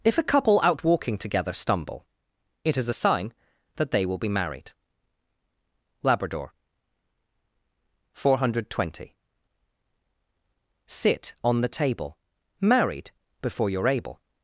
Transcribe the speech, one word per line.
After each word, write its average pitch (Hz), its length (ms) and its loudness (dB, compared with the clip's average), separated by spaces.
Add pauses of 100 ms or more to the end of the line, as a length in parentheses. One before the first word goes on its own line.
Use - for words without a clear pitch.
If 226 140 4
a 311 60 0
couple 262 380 4
out 165 200 0
walking 160 360 2
together 92 340 -2
stumble, - 540 -2 (580)
it 143 140 0
is 117 100 0
a 117 60 0
sign 117 420 0 (440)
that 151 160 -2
they 98 120 2
will 92 140 -2
be 107 100 -4
married. 85 440 -4 (1300)
Labrador. 95 500 -2 (1600)
Four 135 280 2
hundred 117 300 -2
twenty. - 460 -6 (1700)
Sit - 500 0 (100)
on 120 160 2
the 123 80 0
table, 117 480 -2 (420)
Married 185 520 0 (300)
before 113 280 -2
you're 95 200 0
able. 107 300 -4 (240)